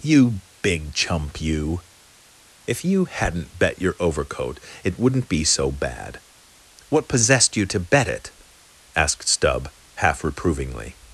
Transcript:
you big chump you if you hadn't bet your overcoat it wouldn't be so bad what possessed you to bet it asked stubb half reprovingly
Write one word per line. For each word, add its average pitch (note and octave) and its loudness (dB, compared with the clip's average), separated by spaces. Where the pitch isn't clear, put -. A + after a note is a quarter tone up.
you C3 6
big D#2+ -2
chump D2+ -2
you D#2 -2
if - -4
you F#3 2
hadn't E2+ -4
bet F2+ 0
your F2+ 0
overcoat C#2+ -2
it F#2+ -2
wouldn't B2+ 2
be D#2+ 0
so C#2 0
bad A#1+ -8
what D3+ 0
possessed B2+ 4
you G#2 2
to G2 -2
bet A#2+ 2
it - -8
asked - 0
stubb C2 0
half - 0
reprovingly C2+ -4